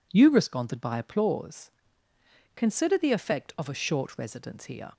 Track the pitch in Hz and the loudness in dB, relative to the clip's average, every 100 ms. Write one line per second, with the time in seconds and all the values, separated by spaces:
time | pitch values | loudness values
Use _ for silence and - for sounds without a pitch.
0 | _ 190 294 269 - 127 120 120 120 117 | _ 8 8 8 2 -6 -6 -6 -4 -6
1 | - 208 214 135 - - - _ _ _ | -4 -2 0 -2 -6 -16 -20 _ _ _
2 | _ _ _ _ _ - 226 - 330 381 | _ _ _ _ _ -2 -2 0 0 2
3 | 294 220 - 147 - - 143 135 - 147 | 2 0 0 -4 -4 -8 -8 -6 -2 -2
4 | 135 - 120 123 123 135 - 113 - | -2 -8 -10 -10 -14 -16 -14 -14 -12